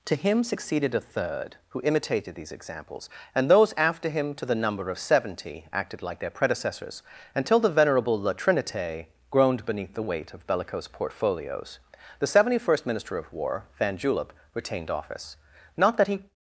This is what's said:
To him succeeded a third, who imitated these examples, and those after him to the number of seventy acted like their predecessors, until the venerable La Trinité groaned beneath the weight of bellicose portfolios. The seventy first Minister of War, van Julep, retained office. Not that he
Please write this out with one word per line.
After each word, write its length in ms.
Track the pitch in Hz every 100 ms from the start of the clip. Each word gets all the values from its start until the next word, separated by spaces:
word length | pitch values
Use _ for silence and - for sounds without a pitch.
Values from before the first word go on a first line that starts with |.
To 100 | -
him 280 | 147 202 220
succeeded 520 | 233 - - 151 139
a 40 | 113
third, 580 | - 110 87 69 - - _
who 120 | -
imitated 500 | 151 156 - 117 92
these 160 | 85 78
examples, 560 | - - 80 73 - - - -
and 160 | 127 135
those 220 | 196 214 -
after 320 | 160 165 165
him 240 | 151 147
to 100 | 139
the 100 | 127
number 340 | 113 110 101 92
of 80 | 92
seventy 680 | - 143 113 90 85 78 -
acted 300 | 95 95 -
like 200 | 90 87
their 100 | 87
predecessors, 720 | - 131 117 110 - - - - - - 139
until 240 | 131 226
the 100 | 214
venerable 480 | 156 151 131 117 107
La 140 | 98
Trinité 760 | 92 - 165 - 107 85 80 82 _ _
groaned 360 | 135 135 123 107
beneath 300 | 104 92 -
the 60 |
weight 320 | 110 82 76
of 140 | 87 -
bellicose 400 | 90 87 95 -
portfolios. 920 | - 98 - 107 85 69 57 - - _ - - -
The 80 | 139
seventy 300 | 202 220 240
first 280 | - 151 -
Minister 320 | 110 - 90
of 140 | 78
War, 320 | 82 69 80 - -
van 200 | 104 95
Julep, 340 | 139 98 73 - _
retained 360 | - - 95 82
office. 460 | 78 - - - - _ - - -
Not 220 | 196 233
that 100 | 196
he 160 | 196 - _